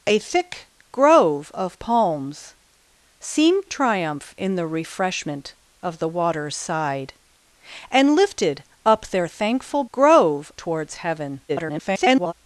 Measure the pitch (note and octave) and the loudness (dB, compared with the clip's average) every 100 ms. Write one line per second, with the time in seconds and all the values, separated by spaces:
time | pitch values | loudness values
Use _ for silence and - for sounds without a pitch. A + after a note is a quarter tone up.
0 | - G#3 - F4 F4+ - - _ _ - | 0 -2 0 -4 -4 -14 -20 _ _ 2
1 | C#4+ D#4+ F3+ C#3+ D3+ - F#3+ - - A#3 | 6 6 6 0 -6 -8 -8 -8 0 2
2 | G3+ D3+ C3+ C#3+ - _ _ _ _ _ | 2 0 -8 -12 -20 _ _ _ _ _
3 | _ _ - - D#4 G4 F#4 - C4 G3+ | _ _ -6 2 4 2 -2 -2 0 0
4 | D#3+ D3 - - F#3+ F#3 E3 D#3+ D#3+ - | -2 -6 -10 -6 -4 -2 -2 -4 -6 -4
5 | F#3 F#3 D#3+ C#3+ - _ _ _ F3+ E3 | -4 -4 -8 -10 -12 _ _ _ -10 -6
6 | E3 E3+ E3+ D#3+ D3 - - D#3+ D3+ C#3 | -4 -2 -2 -2 -6 -8 -6 -4 -4 -6
7 | C3+ _ _ _ _ _ - - - C4 | -8 _ _ _ _ _ -20 -20 -2 2
8 | C#4 D4+ G4 - F3 C#3 - _ A3 A3 | 4 4 2 2 -2 -2 -12 _ 2 2
9 | - F#3+ E3+ - G#3+ B3+ - D4 B3+ - | 2 -2 -2 -2 -2 -2 -2 -4 -4 2
10 | C#4+ D#4+ E3 C#3+ D#3 - - D#3+ D#3 - | 6 6 6 0 -8 -12 -6 -6 -6 -8
11 | F3 D#3+ C#3+ C#3 - D3+ D#3+ D3+ - F#3+ | -6 -6 -6 -10 -6 -6 -4 -6 -4 0
12 | F4+ C4 A#3+ - | 2 2 0 -6